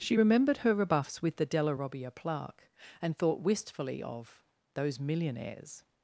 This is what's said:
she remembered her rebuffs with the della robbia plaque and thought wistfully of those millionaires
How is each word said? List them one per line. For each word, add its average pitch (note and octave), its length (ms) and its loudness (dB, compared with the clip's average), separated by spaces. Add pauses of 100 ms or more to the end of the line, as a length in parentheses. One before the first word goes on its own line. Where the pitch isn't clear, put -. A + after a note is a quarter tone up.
she - 160 2
remembered A#3 440 6
her A3+ 160 4
rebuffs F3 460 0
with E3 140 0
the D#3 100 0
della D3+ 300 0
robbia C3 380 -6
plaque - 580 -8 (320)
and E3 160 -2
thought D#3+ 240 2
wistfully D3+ 600 -2
of A#2 420 -10 (300)
those C#3 240 -2
millionaires D3 880 -6 (200)